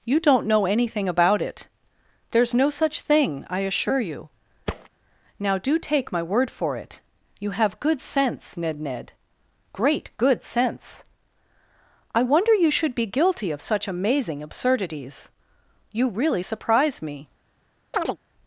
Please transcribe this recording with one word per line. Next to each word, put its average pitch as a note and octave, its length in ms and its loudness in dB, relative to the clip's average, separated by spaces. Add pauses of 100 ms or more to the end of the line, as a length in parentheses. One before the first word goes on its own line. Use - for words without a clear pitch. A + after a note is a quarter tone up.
You C4+ 160 2
don't C4 280 4
know G#3+ 180 4
anything G#3+ 420 0
about F3+ 340 4
it. - 260 -6 (640)
There's A#3 220 2
no C4 160 4
such D#4 320 -2
thing, G3 480 2
I F#3 100 -4
assure G3 400 -2
you. D#3 300 -6 (1080)
Now, G3 180 0
do C#4+ 220 0
take C#4+ 340 -2
my E3+ 100 -2
word A3 280 0
for D3 260 -4
it. - 240 -12 (380)
You G3+ 120 -4
have G3 280 0
good D#4 220 0
sense, - 580 -4
Ned D#3+ 240 -4
Ned, B2+ 320 -6 (600)
great B3+ 440 0
good B3+ 260 2
sense. - 640 -4 (1080)
I A#3+ 80 2
wonder F4+ 320 4
you E4+ 160 4
should D4 240 -2
be A3+ 120 0
guilty C4+ 440 0
of D3 100 -4
such - 260 -2
amazing F#3 560 -2
absurdities. D#3+ 880 -4 (640)
You A#3+ 160 0
really G#3+ 340 0
surprise A#3 640 0
me. D3 260 -8 (1200)